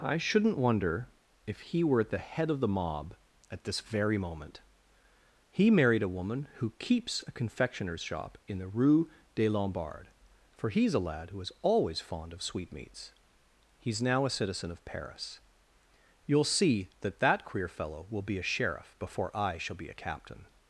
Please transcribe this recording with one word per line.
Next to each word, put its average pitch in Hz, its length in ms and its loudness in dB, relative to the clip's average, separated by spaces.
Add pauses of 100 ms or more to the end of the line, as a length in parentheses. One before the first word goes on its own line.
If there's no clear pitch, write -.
"I 156 140 0
shouldn't 214 400 2
wonder 107 540 2 (360)
if 104 160 -6
he 170 220 0
were 139 160 4
at 107 120 2
the 95 80 -2
head 160 320 -2
of 139 100 0
the 117 80 2
mob 82 480 -2 (340)
at 95 140 -12
this - 160 -4
very 107 360 2
moment. 82 440 -6 (880)
He 214 200 6
married 123 320 6
a 98 60 0
woman 101 380 -4 (120)
who 113 200 0
keeps - 460 0
a - 60 -12
confectioner's 107 680 -2
shop - 440 -8
in 101 120 -8
the 92 100 -8
Rue 143 420 4 (260)
des 110 120 4
Lombards, 95 600 -2 (420)
for - 180 -4
he's 214 240 2
a 123 60 4
lad 82 300 -4
who 101 100 -10
is 92 220 -10
always 170 400 2
fond 82 320 -10
of 87 80 -14
sweetmeats; - 720 -10 (640)
he's 113 240 -4
now 127 240 2
a 131 40 0
citizen 95 400 -4
of 85 140 -12
Paris. - 560 -10 (840)
You'll 147 180 4
see 123 460 2 (100)
that - 200 -6
that 165 260 2
queer 92 240 -4
fellow 78 400 -8
will 107 120 -4
be 101 160 -4
a 87 60 -4
sheriff - 560 -4
before - 360 -4
I 98 220 -2
shall 85 200 -8
be 85 100 -10
a - 60 -12
captain." - 540 -10 (220)